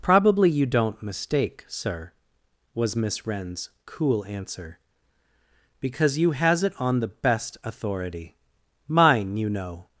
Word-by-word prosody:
'Probably 200 Hz, 0 st, +6 dB
you 145 Hz, -3 st, +2 dB
don't 110 Hz, -4 st, 0 dB
mistake, 100 Hz, -3 st, -3 dB
sir,' 85 Hz, 0 st, -6 dB, 0.6 s
was 115 Hz, -1 st, -1 dB
Miss 110 Hz, -1 st, -2 dB
Wren's 95 Hz, -5 st, -6 dB, 0.2 s
cool 125 Hz, -10 st, -1 dB
answer; 95 Hz, -4 st, -10 dB, 1.0 s
'because 140 Hz, +2 st, 0 dB
you 170 Hz, +1 st, +4 dB
has 165 Hz, +5 st, +3 dB
it 200 Hz, -2 st, +1 dB
on 125 Hz, -1 st, +1 dB
the 115 Hz, -, -2 dB
best 120 Hz, -2 st, -1 dB
authority. 90 Hz, -7 st, -7 dB, 0.5 s
Mine, 145 Hz, -11 st, +5 dB
you 110 Hz, -1 st, -1 dB
know. 90 Hz, -4 st, -7 dB
115 Hz, 125 wpm, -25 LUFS, 100-150 Hz, 1.0 s, Probably